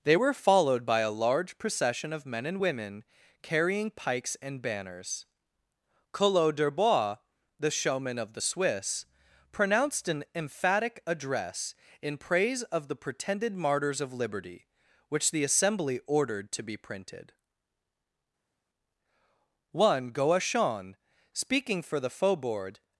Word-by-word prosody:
They 150 Hz, +2 st, +7 dB
were 265 Hz, -, +5 dB
followed 175 Hz, -, +5 dB
by 115 Hz, -2 st, +3 dB
a 110 Hz, -1 st, +1 dB
large 120 Hz, -, 0 dB
procession 160 Hz, -, -1 dB
of 155 Hz, -2 st, -7 dB
men 115 Hz, -1 st, -6 dB
and 185 Hz, +5 st, -4 dB
women 110 Hz, -, -2 dB, 0.4 s
carrying 185 Hz, +7 st, +1 dB
pikes 125 Hz, -, -3 dB
and 135 Hz, -1 st, -10 dB
banners. 95 Hz, -4 st, -6 dB, 0.9 s
Collot 180 Hz, -6 st, +4 dB
d'Herbois, 150 Hz, -, +3 dB, 0.4 s
the 155 Hz, 0 st, +1 dB
showman 130 Hz, -3 st, -1 dB
of 110 Hz, -2 st, -6 dB
the -, -, -9 dB
Swiss, 170 Hz, -, 0 dB, 0.5 s
pronounced 215 Hz, +3 st, +2 dB
an 145 Hz, -3 st, -2 dB
emphatic 190 Hz, -, 0 dB
address 145 Hz, -6 st, -3 dB, 0.3 s
in 145 Hz, 0 st, -5 dB
praise 215 Hz, -, +1 dB
of 165 Hz, -9 st, -4 dB
the 150 Hz, -, -5 dB
pretended 195 Hz, -, -4 dB
martyrs 145 Hz, -3 st, 0 dB
of 135 Hz, -3 st, -5 dB
liberty, 105 Hz, -8 st, -7 dB, 0.4 s
which 150 Hz, 0 st, +3 dB
the 155 Hz, -3 st, 0 dB
Assembly 155 Hz, -, +3 dB
ordered 110 Hz, -9 st, 0 dB
to -, -, -4 dB
be 110 Hz, -1 st, -8 dB
printed. 95 Hz, -2 st, -14 dB, 2.4 s
One 150 Hz, -, +4 dB
Goachon, 140 Hz, -, +1 dB, 0.4 s
speaking 250 Hz, -9 st, 0 dB
for 150 Hz, 0 st, -3 dB
the 130 Hz, -2 st, -3 dB
Faubourg 120 Hz, -, -1 dB
145 Hz, 125 wpm, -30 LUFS, 120-190 Hz, 2.4 s, They